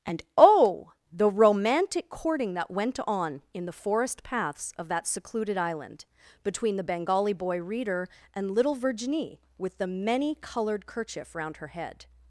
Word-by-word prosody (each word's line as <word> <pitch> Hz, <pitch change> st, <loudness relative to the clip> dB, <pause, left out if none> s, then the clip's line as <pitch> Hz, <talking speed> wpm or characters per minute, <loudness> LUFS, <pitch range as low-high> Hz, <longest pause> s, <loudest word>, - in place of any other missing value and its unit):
And 165 Hz, -2 st, -6 dB
oh! 350 Hz, +6 st, +9 dB, 0.2 s
the 210 Hz, +4 st, +4 dB
romantic 225 Hz, -, +4 dB
courting 315 Hz, -, -3 dB
that 170 Hz, 0 st, -5 dB
went 210 Hz, +7 st, -2 dB
on 170 Hz, -10 st, -3 dB
in 180 Hz, -3 st, -8 dB
the 175 Hz, -, -8 dB
forest 225 Hz, +7 st, -2 dB
paths 215 Hz, -, -4 dB
of 175 Hz, -, -9 dB
that 170 Hz, -1 st, -3 dB
secluded 210 Hz, +1 st, -3 dB
island, 165 Hz, -3 st, -5 dB, 0.4 s
between 200 Hz, +1 st, -2 dB
the 190 Hz, -, -4 dB
Bengali 190 Hz, +3 st, 0 dB
boy 180 Hz, -2 st, -4 dB
reader 190 Hz, -2 st, -4 dB, 0.3 s
and 195 Hz, 0 st, -4 dB
little 250 Hz, +8 st, +2 dB
Virginie 265 Hz, +2 st, -3 dB, 0.2 s
with 185 Hz, 0 st, -7 dB
the 195 Hz, -, -3 dB
many 235 Hz, +11 st, -1 dB
coloured 215 Hz, -4 st, -4 dB
kerchief 225 Hz, -6 st, -9 dB
round 155 Hz, -2 st, -7 dB
her 155 Hz, -, -12 dB
head! 150 Hz, -, -11 dB
200 Hz, 155 wpm, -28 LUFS, 175-235 Hz, 0.4 s, oh